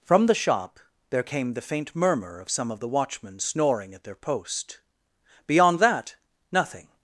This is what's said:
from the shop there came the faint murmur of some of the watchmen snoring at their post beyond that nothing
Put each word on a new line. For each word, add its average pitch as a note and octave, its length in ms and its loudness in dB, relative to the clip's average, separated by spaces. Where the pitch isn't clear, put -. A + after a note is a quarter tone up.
from G3 220 6
the A3+ 100 4
shop G2+ 440 -2
there B2+ 120 -2
came B2+ 300 -4
the A#2 80 -8
faint D3+ 340 -8
murmur B2 440 -2
of F#2 100 -14
some A#2+ 220 -4
of G#2 100 -8
the A#2+ 80 -6
watchmen A#2+ 520 -6
snoring A#2 540 0
at F#2 100 -20
their G2+ 120 -12
post - 640 -8
beyond E3+ 340 6
that G3+ 360 2
nothing F3 380 -2